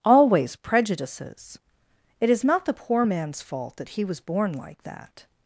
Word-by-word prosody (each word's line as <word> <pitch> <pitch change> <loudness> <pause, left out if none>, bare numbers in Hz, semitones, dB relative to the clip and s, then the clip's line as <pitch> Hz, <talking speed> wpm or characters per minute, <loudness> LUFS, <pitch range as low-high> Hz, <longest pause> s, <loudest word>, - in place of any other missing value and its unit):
"Always 225 - +7
prejudices! 225 -5 -3 0.6
It 230 - +2
is 245 -1 +3
not 345 +7 +3
the 295 - -1
poor 240 -3 0
man's 165 -9 -3
fault 130 -3 -10
that - - -11
he 210 -1 -4
was 180 -5 -6
born 195 +2 -2
like 130 -4 -13
that." - - -17
215 Hz, 165 wpm, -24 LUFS, 165-240 Hz, 0.6 s, Always